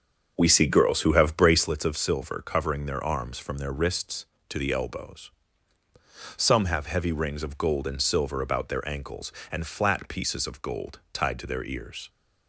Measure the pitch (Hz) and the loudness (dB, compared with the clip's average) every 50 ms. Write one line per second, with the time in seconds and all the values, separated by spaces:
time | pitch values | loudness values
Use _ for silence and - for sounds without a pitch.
0 | _ _ _ _ _ _ _ - 87 82 - - 80 69 - 90 65 - - - | _ _ _ _ _ _ _ 4 6 6 6 6 4 6 6 6 6 6 2 2
1 | - 78 78 82 78 78 80 - 90 82 82 80 - - 78 73 - 82 73 - | 2 6 6 6 6 6 6 6 6 8 8 6 2 0 -4 -2 -2 -2 -2 -2
2 | - - 80 67 - - - - - - - 82 82 80 73 71 73 71 67 64 | -2 0 -2 -2 -2 -6 -8 -10 -8 -2 -2 -2 0 0 -2 -2 -4 -4 -4 -4
3 | - 76 78 67 60 60 60 - - - 69 69 69 69 69 71 82 87 87 - | -2 -2 -2 -2 -4 -8 -10 -10 -8 -8 -6 -4 -4 -6 0 0 0 0 0 -2
4 | - - - - - _ _ _ _ _ - 73 69 69 64 65 64 - - - | -6 -6 -10 -10 -10 _ _ _ _ _ -6 -4 -2 0 0 -2 -2 -4 -6 -10
5 | - - - - - - _ _ _ _ _ _ _ _ _ _ _ _ _ - | -12 -12 -16 -18 -20 -20 _ _ _ _ _ _ _ _ _ _ _ _ _ -20
6 | _ _ - - - - - - - - 127 113 101 87 80 78 73 - - 90 | _ _ -20 -18 -18 -16 -6 -2 4 6 6 6 6 2 0 -2 -2 -2 -4 0
7 | 80 87 80 76 78 73 71 73 76 73 71 - 85 82 76 69 67 69 69 67 | 0 0 0 0 -2 -4 -2 -6 -6 -8 -4 -2 0 0 2 0 -2 -4 -4 -2
8 | - - - 82 73 67 71 67 67 65 65 64 65 - 67 65 - 76 73 71 | -2 0 0 0 0 0 -2 -6 -2 -2 -2 -4 -2 -4 -6 -6 -4 -4 -6 -6
9 | 65 - - 50 - - - - - - - 80 82 - - - 104 101 95 - | -8 -10 -12 -12 -12 -14 -14 -14 -12 -8 -6 -6 -6 -6 -2 0 2 2 2 0
10 | - _ - - - - - - - - 65 - - 69 60 52 50 50 - - | -4 _ -8 -6 -4 -4 -4 -4 -6 -8 -8 -8 -6 -6 -6 -6 -6 -10 -12 -18
11 | _ _ - - - 67 62 64 - 64 64 64 50 - 67 58 - - - - | _ _ -4 -2 -2 -2 -2 -4 -6 -6 -6 -6 -4 -6 -8 -8 -10 -12 -14 -14
12 | - - _ _ _ _ _ _ _ | -16 -16 _ _ _ _ _ _ _